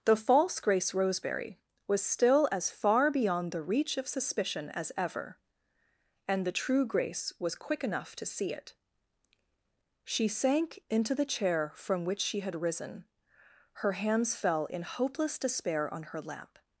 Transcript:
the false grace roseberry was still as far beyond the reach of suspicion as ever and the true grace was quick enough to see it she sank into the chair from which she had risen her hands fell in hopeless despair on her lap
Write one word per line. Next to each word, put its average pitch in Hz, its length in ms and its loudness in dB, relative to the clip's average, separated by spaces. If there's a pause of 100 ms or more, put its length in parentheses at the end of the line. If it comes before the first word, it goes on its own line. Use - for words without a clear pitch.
the 220 100 8
false 269 440 4
grace 190 340 2
roseberry - 640 -2 (280)
was 202 140 2
still 262 500 4
as 180 200 -2
far 240 400 4
beyond 180 400 0
the 175 100 -4
reach 208 360 0
of 262 100 -6
suspicion 180 640 -4
as 165 260 -6
ever - 400 -4 (880)
and 190 180 0
the 185 60 2
true 269 340 2
grace 175 520 -2
was 170 160 -2
quick - 300 -4
enough 165 320 -4
to - 100 -8
see - 260 -4
it - 220 -10 (1300)
she - 240 0
sank 294 640 0
into 226 240 2
the 277 120 0
chair 165 500 0
from 185 280 -2
which 185 180 -2
she - 180 -2
had 180 220 -6
risen 170 440 -4 (680)
her - 180 0
hands 214 440 0
fell 160 300 0
in 175 160 -6
hopeless 277 560 -2
despair 160 560 -2
on 160 100 -8
her 156 180 -8
lap 151 360 -12 (240)